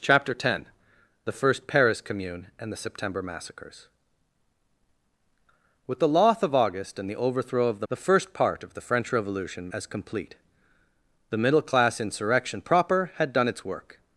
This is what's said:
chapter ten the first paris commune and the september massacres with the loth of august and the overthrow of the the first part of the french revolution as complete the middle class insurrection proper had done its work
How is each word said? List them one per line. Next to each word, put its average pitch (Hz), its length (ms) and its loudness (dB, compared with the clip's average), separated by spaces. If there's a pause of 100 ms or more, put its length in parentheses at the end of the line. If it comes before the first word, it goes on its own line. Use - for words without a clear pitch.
chapter 139 300 4
ten 104 320 -2 (600)
the 113 60 -4
first - 360 0
paris 123 340 4
commune 92 460 -8 (100)
and 110 160 -8
the 92 40 -8
september 98 440 -6
massacres - 680 -14 (2000)
with 127 140 -6
the 165 80 4
loth 190 340 4
of 147 140 0
august 98 420 0
and 98 100 -6
the 107 80 -6
overthrow 123 520 0
of 104 140 -2
the 107 80 -6
the 127 60 -2
first - 360 2
part 107 320 0
of - 120 -18
the - 60 -12
french 120 300 -2
revolution 95 640 -4
as 101 140 -8
complete 101 480 -8 (960)
the 107 80 -2
middle 139 240 4
class 120 360 4
insurrection 110 600 -2
proper 180 540 2
had 143 180 -2
done 123 140 4
its - 180 -6
work 90 340 -10 (180)